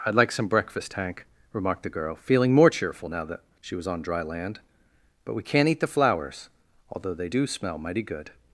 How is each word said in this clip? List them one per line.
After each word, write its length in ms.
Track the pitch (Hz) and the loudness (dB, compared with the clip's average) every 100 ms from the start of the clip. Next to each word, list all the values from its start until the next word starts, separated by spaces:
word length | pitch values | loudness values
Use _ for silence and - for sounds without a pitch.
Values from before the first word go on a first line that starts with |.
"I'd 120 | 110 | 2
like 160 | 107 117 | 4 4
some 160 | - 104 | 2 2
breakfast, 460 | 110 - 98 - | 0 0 -8 -8
Hank," 340 | - 92 90 - _ _ | -6 -6 -8 -18 _ _
remarked 300 | 110 95 87 | -4 -2 -2
the 60 | - | -6
girl, 260 | 80 78 | -6 -6
feeling 400 | 80 - 131 127 | -8 2 4 6
more 160 | 135 165 | 8 8
cheerful 400 | - 87 - 87 | 6 -4 -4 -8
now 180 | 85 | -6
that 160 | 80 85 _ _ | -6 -10 _ _
she 140 | - | -10
was 120 | 90 87 | -6 -4
on 160 | 85 | -6
dry 180 | 82 85 | -4 -4
land; 380 | 80 82 92 107 _ _ _ _ _ _ | -4 -6 -6 -10 _ _ _ _ _ _
"but 80 | - | -8
we 80 | 110 | -8
can't 280 | - 143 151 | 0 2 2
eat 100 | 160 | 2
the 80 | 160 | -2
flowers, 640 | - 135 87 71 - - _ _ _ _ | 2 4 2 -4 -12 -20 _ _ _ _
although 240 | - 95 | -8 -8
they 140 | 82 87 | -6 -2
do 200 | 131 139 | -2 -2
smell 320 | - 95 78 | -4 -6 -6
mighty 240 | 82 98 | -6 -6
good." 300 | 107 78 76 _ _ | -6 -10 -10 _ _